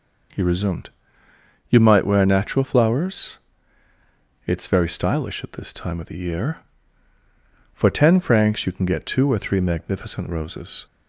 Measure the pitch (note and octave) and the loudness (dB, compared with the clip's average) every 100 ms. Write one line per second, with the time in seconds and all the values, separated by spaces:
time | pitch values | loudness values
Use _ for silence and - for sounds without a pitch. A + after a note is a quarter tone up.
0 | _ _ _ - F2+ F2 G2+ F2 - _ | _ _ _ -2 0 2 0 -4 -10 _
1 | _ _ _ _ _ _ _ A#2+ A2+ G2+ | _ _ _ _ _ _ _ 6 6 6
2 | - G2+ F#2+ G2 G2 - C3+ B2+ A2+ B2 | 4 2 4 2 0 -2 0 2 2 0
3 | F#3 - - - _ _ _ _ _ _ | -4 -6 -8 -10 _ _ _ _ _ _
4 | _ _ _ _ - F#2 - F#2 F2 - | _ _ _ _ -4 -4 0 0 0 -2
5 | F#2 C#3+ G2+ - - - - - F2+ E2+ | -2 -2 -4 -8 -10 -12 -12 -8 -8 -8
6 | E2 - F2 E2+ B2 D#3+ _ _ _ _ | -8 -6 -4 -4 -4 -6 _ _ _ _
7 | _ _ _ _ _ _ _ _ G2+ - | _ _ _ _ _ _ _ _ 0 4
8 | D3+ F#3 - A2+ G#2+ G#2+ - - F2+ D#2+ | 4 4 2 2 2 0 -4 -4 -2 -2
9 | - - C#3 G#2+ - F#2+ F2+ E2 - G2 | -2 0 0 0 0 0 0 -2 -4 -6
10 | - - F2 E2 D#2 - - - - _ | -4 -6 -4 -6 -6 -10 -10 -12 -14 _